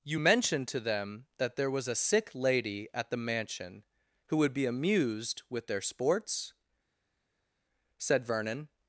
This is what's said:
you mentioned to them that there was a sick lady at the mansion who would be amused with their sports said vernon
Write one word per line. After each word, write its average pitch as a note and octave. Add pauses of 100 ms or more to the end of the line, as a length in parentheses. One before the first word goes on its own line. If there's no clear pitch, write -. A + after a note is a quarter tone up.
you D3+
mentioned D#3+
to C3+
them G#2+ (120)
that B2
there C#3
was C3
a A#2+
sick -
lady A#2
at -
the B2
mansion G#2+ (440)
who D#3+
would D3
be C3+
amused B2
with A#2+
their G2+
sports - (1400)
said C3
vernon A#2 (200)